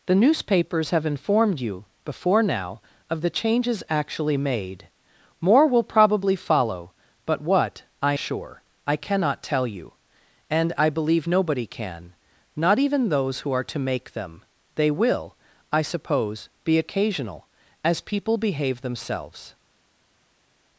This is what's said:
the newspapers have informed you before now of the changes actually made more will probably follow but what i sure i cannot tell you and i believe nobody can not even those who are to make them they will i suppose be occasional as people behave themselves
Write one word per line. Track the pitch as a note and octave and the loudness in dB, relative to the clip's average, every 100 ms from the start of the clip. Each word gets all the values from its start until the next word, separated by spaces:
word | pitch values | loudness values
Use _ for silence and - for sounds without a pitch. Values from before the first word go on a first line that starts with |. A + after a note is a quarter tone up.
| - | 4
the | |
newspapers | F#3+ B3+ D#4+ - F#3 E3 E3 D#3 | 4 6 4 2 0 2 -2 0
have | E3+ | 0
informed | D3+ D3 - G#3 A3 D3+ | 0 -4 0 2 2 0
you | A#2 F#2 A2 _ | -4 -6 -12 _
before | - - F3+ G#3 | -10 -4 0 2
now | G#3+ A2 F2+ A2+ _ _ _ | 2 -2 -4 -10 _ _ _
of | D#3+ | -4
the | E3 | -4
changes | - A3+ A#3+ A#3+ G#3+ - | -2 -2 0 -2 -4 -2
actually | D3+ D3 - D3+ | -4 -2 -4 -2
made | C#3 C#3+ A#2+ F#2 F#2 - _ _ _ _ _ | 0 0 -2 -4 -10 -16 _ _ _ _ _
more | E3+ A#3+ D#4 | 4 6 6
will | B3 | 2
probably | A#3 A3 G#3+ G#3 G3 | 2 4 4 4 0
follow | F#3+ - D3 A#2 F#2 F2 _ _ _ - | -2 2 2 2 -4 -10 _ _ _ -4
but | - | -4
what | D3+ F#3 A2 - _ _ | 2 2 2 -4 _ _
i | C#3+ | -2
sure | C#3+ - A#2 D2+ B1 _ _ - | -2 -4 -6 -6 -18 _ _ -4
i | D3+ | -4
cannot | - G3 D#3+ B2+ | 0 0 0 -4
tell | - C3+ B2 | -4 -2 -2
you | G2 A#1 _ _ _ _ _ _ | -6 -14 _ _ _ _ _ _
and | D#3+ E3 - | 0 0 2
i | D#3 | 0
believe | D3+ D#3 E3 D#3 | 2 0 0 2
nobody | F3+ E3 C3+ A2+ | 0 2 -2 -4
can | - G2+ E2+ F2 - _ _ _ - | -8 -8 -8 -14 -20 _ _ _ -2
not | E3+ G#3+ | 2 4
even | C#4 C#4 A3+ | 2 2 2
those | C#3+ C3 B2+ | 2 0 -2
who | C#3+ | -2
are | B2+ | -2
to | B2+ D3 | -2 -2
make | C3 C3 - | -2 -2 -4
them | A#2 F2+ E2 _ _ _ | -8 -8 -12 _ _ _
they | - D3+ | 0 0
will | D3+ A#3+ A#2+ E2 _ _ _ _ | 2 2 0 -4 _ _ _ _
i | D#3 | -2
suppose | D3+ D#3+ - C#3+ G#2+ G#2+ - _ | -2 -6 -2 0 0 -6 -14 _
be | - D#3+ | 0 0
occasional | - G3 G#3+ F3 A2+ D#2+ _ _ _ _ | 2 0 0 -2 -6 -10 _ _ _ _
as | E3 E3+ | -2 -2
people | - G3+ A3 A3+ | -4 -4 -2 0
behave | G#3+ D3 C#3 B2 | 0 0 -2 -2
themselves | B2+ B2 - G2 D2+ - - _ _ _ _ _ _ _ _ _ _ _ _ | -6 -8 -6 -6 -8 -16 -20 _ _ _ _ _ _ _ _ _ _ _ _